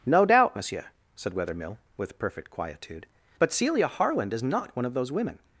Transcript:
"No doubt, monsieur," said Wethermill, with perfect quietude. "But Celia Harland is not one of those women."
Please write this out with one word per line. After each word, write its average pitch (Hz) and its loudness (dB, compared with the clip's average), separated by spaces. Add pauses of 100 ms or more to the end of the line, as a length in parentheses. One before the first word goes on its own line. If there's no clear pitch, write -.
"No 175 6
doubt, 233 6
monsieur," 95 -8 (300)
said - -8
Wethermill, 85 -6 (200)
with 98 -8
perfect - -8
quietude. 82 -10 (320)
"But 165 2
Celia 254 0
Harland 185 -2
is 113 -4
not 147 -4
one 123 -2
of 123 -6
those 127 -2
women." 185 -4 (200)